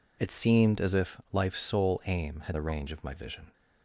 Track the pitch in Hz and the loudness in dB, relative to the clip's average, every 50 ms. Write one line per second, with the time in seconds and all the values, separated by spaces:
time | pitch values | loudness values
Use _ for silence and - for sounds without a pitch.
0 | _ _ _ _ 113 - - - - 117 117 113 113 107 107 - - 92 95 95 | _ _ _ _ -4 -2 -2 0 4 6 6 6 6 6 4 2 0 2 2 0
1 | 92 - - - - _ - 95 95 95 - - - - - 104 98 92 90 - | 0 -2 -6 -18 -14 _ -2 0 0 0 -2 -4 -4 -2 0 0 2 2 0 -2
2 | - 98 92 87 80 73 71 73 76 - 85 78 76 80 78 76 71 71 78 - | -2 -2 -2 -2 -2 -4 -8 -8 -8 -6 -6 -4 -4 -4 -4 -4 -6 -8 -10 -10
3 | - 71 - - - - - - 78 - _ _ _ _ _ _ | -10 -12 -10 -10 -12 -14 -14 -14 -18 -20 _ _ _ _ _ _